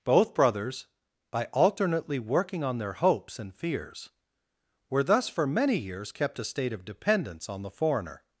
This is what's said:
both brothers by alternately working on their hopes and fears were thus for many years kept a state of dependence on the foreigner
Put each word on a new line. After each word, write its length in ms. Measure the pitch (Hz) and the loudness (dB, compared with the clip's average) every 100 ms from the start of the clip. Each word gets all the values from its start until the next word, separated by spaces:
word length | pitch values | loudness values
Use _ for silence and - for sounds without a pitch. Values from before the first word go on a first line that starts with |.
both 300 | - 147 220 | 6 6 6
brothers 540 | - 131 104 113 - - _ _ _ _ | 4 4 4 -6 -8 -16 _ _ _ _
by 160 | 120 - | -6 -2
alternately 640 | 131 175 196 190 165 - 143 | 4 4 4 0 0 -2 -6
working 440 | 110 147 190 175 | 0 -2 0 -4
on 140 | 139 120 | -4 -2
their 160 | 104 | -4
hopes 440 | 95 180 120 - - | 2 2 2 -4 -12
and 160 | 98 | -12
fears 540 | - 170 127 71 - - _ _ _ _ _ _ _ _ | -6 -4 -4 -6 -16 -18 _ _ _ _ _ _ _ _
were 140 | 135 | -2
thus 260 | 139 226 247 | 4 2 2
for 160 | - 139 | -2 0
many 300 | 170 277 196 | 2 2 0
years 340 | 95 92 107 | -4 -8 -10
kept 280 | - 143 - | -4 -4 -4
a 40 | |
state 300 | 110 - 127 | -6 -4 -4
of 100 | 107 | -6
dependence 640 | 90 101 - 214 117 82 - | -10 -4 0 0 -2 -10 -10
on 140 | 98 | -8
the 80 | 98 | -10
foreigner 540 | - 156 127 85 67 _ _ | -2 0 0 -4 -14 _ _